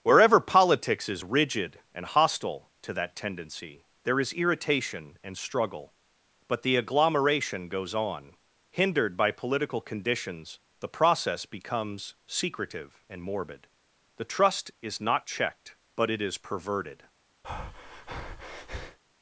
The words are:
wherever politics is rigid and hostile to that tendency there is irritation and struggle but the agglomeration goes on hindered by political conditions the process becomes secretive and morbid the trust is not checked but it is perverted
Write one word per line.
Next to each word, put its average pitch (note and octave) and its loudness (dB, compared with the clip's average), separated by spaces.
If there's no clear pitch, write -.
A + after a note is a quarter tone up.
wherever F#3+ 10
politics D#3+ 4
is F#2 -4
rigid G#2+ 0
and F2+ -10
hostile A2+ 2
to G2+ -8
that F2 -4
tendency E2+ -10
there B2+ 2
is C3 0
irritation C#3 -2
and F#2+ -12
struggle F2 -4
but A#2+ -2
the B2+ 2
agglomeration C#3 2
goes F#2+ -4
on F2 -4
hindered C#3+ 0
by G#2+ 2
political C3+ -2
conditions G2+ -6
the - -8
process D#3 2
becomes G#2 -8
secretive F2+ -6
and F#2 -12
morbid F2 -8
the E3 -8
trust - 0
is G#2+ -8
not A#2 2
checked - -4
but A2+ 2
it G#2+ -2
is F#2+ -4
perverted F2+ -6